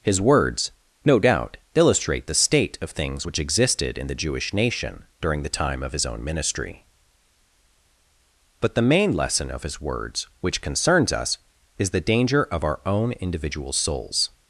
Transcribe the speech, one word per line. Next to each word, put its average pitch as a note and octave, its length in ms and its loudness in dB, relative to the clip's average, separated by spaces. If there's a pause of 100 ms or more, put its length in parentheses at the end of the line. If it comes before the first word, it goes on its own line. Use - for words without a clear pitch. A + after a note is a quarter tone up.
His F#2+ 180 2
words, G2 520 2 (340)
no C#3 140 8
doubt, F2+ 380 2 (180)
illustrate G#2 540 2
the - 80 -6
state - 460 2
of - 100 -8
things C#2 360 -6
which E2 160 -6
existed C#2 580 0
in C2+ 100 -6
the C#2 80 -4
Jewish C2+ 360 -4
nation G#2 520 -2 (180)
during D2+ 200 0
the D2+ 80 -6
time C2+ 320 -4
of C2+ 120 -6
His C#2 120 -2
own A1+ 180 -8
ministry. C#2+ 640 -6 (1700)
But - 160 0
the A#2 60 4
main D#3+ 320 4
lesson C#2 360 -2
of C2 120 -8
his - 180 -8
words, A#1+ 480 -6 (120)
which - 220 -2
concerns D#3+ 500 2
us, - 260 -4 (400)
is F#2+ 140 -2
the F#2+ 80 2
danger A#2+ 460 2
of E2 180 -4
our D2+ 200 -2
own G#2 280 0
individual D#2 600 -6
souls. - 560 -2 (200)